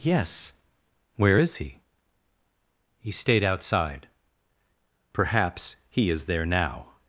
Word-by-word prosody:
"Yes." 170 +2 +1 0.6
"Where 100 -1 +5
is 165 +8 +4
he?" 70 -5 -11 1.2
"He 110 -3 -8
stayed 110 0 +3
outside." 95 -1 -1 1.0
"Perhaps - - 0
he 75 - +1
is 80 -1 -2
there 85 -3 -2
now." 85 -5 -2
95 Hz, 100 wpm, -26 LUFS, 80-110 Hz, 1.2 s, Where